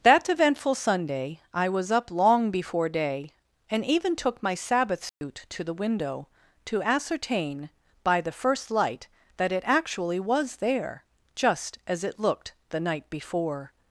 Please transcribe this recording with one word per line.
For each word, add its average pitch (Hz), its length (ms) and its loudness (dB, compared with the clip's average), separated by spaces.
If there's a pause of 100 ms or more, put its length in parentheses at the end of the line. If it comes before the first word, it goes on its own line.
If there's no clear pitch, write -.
That 302 260 8
eventful 294 440 2
Sunday 160 680 -2 (120)
I 180 160 0
was 190 220 -2
up 233 180 0
long 214 400 4
before 170 400 -2
day, 151 440 -4 (360)
and 220 160 -2
even 339 300 2
took 247 260 -2
my 190 140 -2
Sabbath 233 500 0
suit - 440 -12
to - 140 -8
the 165 120 -6
window 165 520 -4 (380)
to 214 160 -2
ascertain 185 880 -2 (340)
by 175 160 4
the 165 120 -4
first - 400 -2
light 175 360 0 (300)
that 185 140 0
it 185 120 0
actually 190 560 0
was 247 360 -2
there, 226 480 -4 (320)
just - 500 0
as 175 180 -2
it - 160 -6
looked 208 340 -2 (160)
the 165 100 -4
night 160 320 -4
before. 151 640 -6 (160)